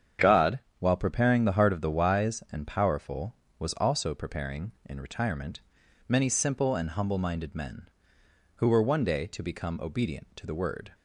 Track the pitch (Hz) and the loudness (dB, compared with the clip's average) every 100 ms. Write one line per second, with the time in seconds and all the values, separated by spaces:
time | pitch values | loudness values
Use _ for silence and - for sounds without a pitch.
0 | _ - 92 101 80 123 _ _ 92 90 | _ 4 6 8 6 0 _ _ 0 2
1 | 95 - 120 123 113 92 104 87 78 78 | 0 2 4 4 4 4 4 4 0 2
2 | 87 98 107 110 - 78 73 - 101 73 | 2 2 0 -4 -10 -8 -6 0 0 0
3 | - 67 90 - _ _ 82 - 113 151 | -4 -8 -8 -10 _ _ -6 0 0 0
4 | - 73 80 78 69 71 98 - - 69 | -4 -6 -6 -6 -6 -6 -8 -12 -12 -12
5 | 67 - 117 76 69 - _ _ _ _ | -10 -4 -4 -4 -8 -10 _ _ _ _
6 | - 127 131 - 143 131 135 107 80 80 | -2 0 2 0 -2 0 0 0 -2 -2
7 | 101 95 90 85 78 78 69 - - _ | 0 0 0 -2 -6 -6 -8 -10 -18 _
8 | _ _ _ _ _ _ 117 113 110 156 | _ _ _ _ _ _ 2 4 4 2
9 | 98 73 82 - 87 - 85 85 82 120 | 2 0 -4 -6 -8 -6 -6 -4 -6 -2
10 | 110 69 - - 85 78 87 - - - | -4 -4 -12 -14 -8 -4 -4 -6 -14 -20